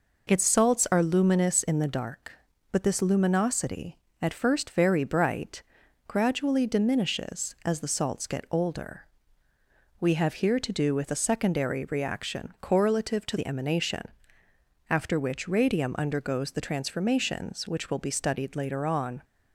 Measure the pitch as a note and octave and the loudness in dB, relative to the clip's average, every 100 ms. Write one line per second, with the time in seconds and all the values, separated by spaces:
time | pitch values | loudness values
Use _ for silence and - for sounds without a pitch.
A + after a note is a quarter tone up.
0 | _ _ - F#3+ - - A#3 A#3+ - F3+ | _ _ 0 2 4 4 4 4 4 4
1 | E3 F3+ F#3+ F#3 F3+ - - D#3 D3+ C3 | 4 4 6 6 4 2 2 0 0 -2
2 | A#2 - - - _ _ _ F#3+ G3 F#3+ | -6 -10 -20 -20 _ _ _ 0 0 0
3 | F#3 G3 F#3+ F#3 A3+ - D#3 - F3 - | 2 4 4 4 2 -2 -4 -6 -10 -14
4 | _ _ E3 - A#3+ C#4+ - - F3+ F3 | _ _ -4 0 0 0 0 2 4 4
5 | C3+ D#3+ D#3 - - - _ _ _ _ | 2 2 2 0 -8 -14 _ _ _ _
6 | - G3+ A#3 C4 C#4+ C4+ B3 G#3 G#3+ C4 | -4 0 0 0 0 0 2 2 2 2
7 | F3 - - - - - - D#3+ D3 - | 0 -4 -8 -10 -10 -6 -4 -2 -4 -2
8 | C#3+ - - C3+ - E3 F3 D#3 - - | -2 -2 -6 -8 -2 -2 -2 -4 -12 -14
9 | - _ _ _ _ _ _ _ _ _ | -20 _ _ _ _ _ _ _ _ _
10 | F3 D#3+ D#3+ - F#3+ B3 - F#3+ D3 C#3 | 0 2 0 0 0 0 -2 0 0 0
11 | C#3+ D3+ - A3+ G3+ D3+ C3 C3 - C#3+ | -2 -2 0 0 2 0 -2 -4 -4 -4
12 | C#3 G2 - C3+ - - - F#3 G#3 A3 | -4 -6 -6 -8 -10 -14 2 4 4 0
13 | A3 A3 - - - C3+ C3+ E3 - - | -2 -4 -4 -6 -4 -4 0 0 -2 -6
14 | - - _ _ _ _ _ _ _ D#3+ | -12 -18 _ _ _ _ _ _ _ -4
15 | - D#3+ C3+ C3+ - G3 B3+ F#3+ B2+ - | 0 -2 -2 -4 -2 2 2 2 0 -2
16 | D3 D3 - C3 C#3 - - C#3+ C3+ E3 | -2 -2 -2 -4 -4 -6 -4 -6 -4 -4
17 | G3+ C4 - - - - - E3 - C#3 | 0 0 0 -4 -8 -10 -6 -6 -4 -4
18 | C#3+ - D3 C3+ C3+ D3 C3+ C3+ D3+ D#3+ | -4 -2 -2 -2 -4 -6 -6 -4 -2 -2
19 | B2 B2 _ _ _ | -4 -10 _ _ _